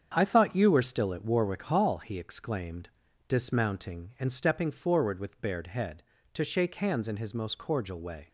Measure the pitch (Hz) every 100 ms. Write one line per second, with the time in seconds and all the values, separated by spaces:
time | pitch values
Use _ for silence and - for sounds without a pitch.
0 | _ - 196 233 208 185 208 143 127 -
1 | 101 90 107 117 104 95 - 165 208 87
2 | - 95 - - - 101 87 85 - _
3 | _ _ _ 127 - 120 110 98 - 85
4 | 90 - 131 - 165 - 160 - 175 175
5 | 110 92 98 _ 107 87 85 117 95 78
6 | _ _ _ - 151 185 180 - 202 143
7 | 110 104 110 117 110 - - 147 95 87
8 | 85 78 73